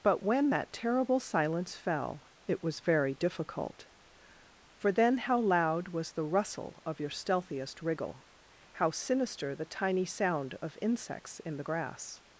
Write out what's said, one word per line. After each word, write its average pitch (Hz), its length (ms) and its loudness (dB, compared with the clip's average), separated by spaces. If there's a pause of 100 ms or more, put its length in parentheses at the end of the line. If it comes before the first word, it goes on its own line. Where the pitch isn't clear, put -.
But 196 200 4
when 262 260 4
that 180 260 0
terrible 254 460 2
silence 165 580 0
fell 143 500 -4 (200)
it - 160 -2
was 165 180 -4
very 143 340 2
difficult. - 720 -4 (880)
For 202 140 2
then 233 280 6
how 240 200 2
loud 175 500 4
was 165 240 -6
the 160 120 -2
rustle - 600 -2
of 160 140 -6
your 147 100 -4
stealthiest 156 760 -4
wriggle, 151 420 -4 (480)
how 165 180 2
sinister 240 640 -2
the 156 100 -6
tiny 185 400 0
sound 160 560 -2
of - 200 -8
insects - 600 -4
in 156 160 -6
the 143 60 -6
grass. - 600 -6 (180)